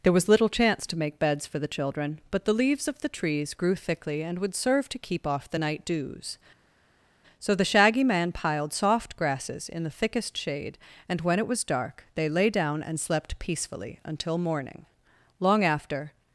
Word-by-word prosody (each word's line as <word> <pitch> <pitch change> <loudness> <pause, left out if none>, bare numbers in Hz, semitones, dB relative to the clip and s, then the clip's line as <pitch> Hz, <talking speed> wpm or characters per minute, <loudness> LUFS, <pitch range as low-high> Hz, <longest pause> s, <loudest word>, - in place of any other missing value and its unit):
There 180 - +7
was 180 -1 +4
little 220 +1 +7
chance 225 -1 +3
to 170 - -4
make 150 -2 -3
beds 150 -1 +1
for 150 - -6
the 150 - -3
children, 145 +1 -4
but 195 -1 -2
the 215 - +4
leaves 275 +5 +2
of 300 - -4
the 300 - -2
trees 150 - -2
grew 180 +2 +1
thickly 160 -3 -4
and 175 +2 -5
would 195 -1 -3
serve 265 +1 +2
to 255 - -6
keep 175 -8 -5
off 140 -2 -3
the 165 - -1
night 150 -1 -2
dews, 160 -6 -5 1.0
so 205 - +2
the 195 0 +3
shaggy 220 +7 +7
man 175 -8 +3
piled 150 -3 -2
soft 220 +3 +2
grasses 140 -6 -3
in 165 -1 -7
the 160 - -4
thickest 225 - -2
shade 145 0 -5 0.3
and 175 -2 -2
when 175 +2 +3
it 220 - 0
was 250 -2 +1
dark - - -4
they 155 -2 0
lay 185 +8 +4
down 155 -8 0
and 160 -1 -5
slept 155 0 -2
peacefully 170 -4 -5
until 160 +1 -3
morning. 165 -1 -4 0.6
Long 195 +2 +5
after 150 -2 -1
170 Hz, 195 wpm, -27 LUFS, 150-205 Hz, 1.0 s, There